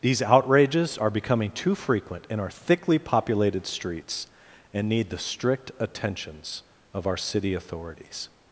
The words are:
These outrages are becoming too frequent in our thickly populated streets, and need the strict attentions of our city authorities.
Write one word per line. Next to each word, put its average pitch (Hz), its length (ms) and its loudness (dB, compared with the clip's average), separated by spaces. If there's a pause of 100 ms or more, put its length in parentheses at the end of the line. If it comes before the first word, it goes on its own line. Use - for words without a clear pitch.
These 123 200 0
outrages 135 760 6
are 110 160 0
becoming 107 400 0
too - 240 -2
frequent 98 560 -2
in 110 100 -2
our 90 100 -4
thickly 170 480 2
populated 104 680 2
streets, - 640 -8 (440)
and 104 160 -2
need 110 220 0
the 87 80 -6
strict - 640 -2
attentions 87 800 -8 (320)
of 92 120 -6
our 95 100 0
city 98 380 -2
authorities. 85 760 -12 (240)